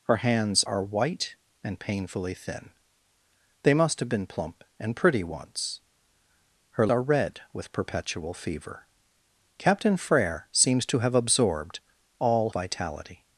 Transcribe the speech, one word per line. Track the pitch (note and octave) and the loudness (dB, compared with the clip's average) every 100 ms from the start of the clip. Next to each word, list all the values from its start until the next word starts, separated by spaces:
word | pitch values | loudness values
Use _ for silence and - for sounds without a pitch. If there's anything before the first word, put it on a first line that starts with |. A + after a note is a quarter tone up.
Her | - A2 | 2 2
hands | A#2+ A#2 G#2+ G2 | 2 2 2 0
are | - G2+ | 0 -2
white | G2 G#2 C3 F#3 - - _ _ | -2 0 0 -2 -10 -12 _ _
and | G#2+ F#2+ | -10 -8
painfully | - G2+ F#2 G#2 F#2 | -4 -4 -4 -6 -6
thin. | F#2 - - - _ _ _ _ _ _ _ _ _ | -8 -10 -12 -14 _ _ _ _ _ _ _ _ _
They | C3 | 4
must | D3 E3 - | 6 4 2
have | B2 | -2
been | A#2 F#2+ | -2 -2
plump | - D#2+ - - _ | -6 -6 -10 -20 _
and | A2 A#2 | -6 2
pretty | C#3 B2+ | 2 2
once. | E2+ D2+ - - - - _ _ _ _ _ _ _ _ _ | -2 -8 -10 -10 -10 -10 _ _ _ _ _ _ _ _ _
Her | - A2 | 0 2
are | A#2+ | 2
red | C3 D3 E2+ - - | 2 0 0 -6 -12
with | F#2+ - | -12 -8
perpetual | - F#2+ F2+ - F2+ D#2+ | -6 -4 -6 -6 -8 -8
fever. | F2+ - D2+ - - _ _ _ _ _ _ _ - | -8 -6 -8 -10 -18 _ _ _ _ _ _ _ 0
Captain | - G3 G#3+ F#3+ | 0 2 2 0
Frere | - D3+ F2+ D#2+ - | 2 2 2 -4 -4
seems | - - B2+ | 2 4 2
to | - B2 | 2 0
have | B2 | 2
absorbed | B2 A#2+ - A2 D#2 D#2+ - _ _ _ _ | 2 2 2 2 2 -6 -14 _ _ _ _
all | B2+ A#2 A2 | 0 2 0
vitality. | F#2 F#2 - F2 D2+ - F2 _ | -2 -6 -6 -6 -6 -14 -20 _